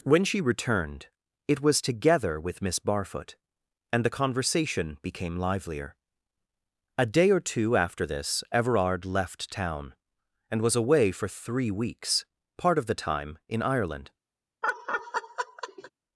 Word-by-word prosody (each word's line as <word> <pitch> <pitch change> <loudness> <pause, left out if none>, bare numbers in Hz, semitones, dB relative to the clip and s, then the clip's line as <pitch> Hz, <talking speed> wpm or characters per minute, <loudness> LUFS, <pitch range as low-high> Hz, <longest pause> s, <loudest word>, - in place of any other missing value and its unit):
When 155 +7 +6
she 200 +1 +1
returned 100 - -1 0.4
it 145 -2 +2
was 150 -1 +5
together 135 - +3
with 90 +3 -7
Miss 90 -4 0
Barfoot, 100 -4 -4 0.6
and 120 0 +2
the - - +5
conversation 130 - 0
became 90 -1 -6
livelier. 85 -6 -4 1.0
A 130 -2 +4
day 175 - +6
or 185 - +5
two 115 -6 0
after 85 -2 +1
this 70 - -2
Everard 110 -7 +2
left 95 -2 -3
town, 75 -6 -6 0.5
and 110 0 -1
was 115 +1 +4
away 120 -4 +5
for 105 +3 -5
three 120 +3 -3
weeks, 110 +2 0 0.3
part 175 -3 +3
of 150 - +1
the 110 - -1
time 75 0 -4
in 115 0 -2
Ireland. 80 - -2
110 Hz, 130 wpm, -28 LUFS, 90-130 Hz, 1.0 s, When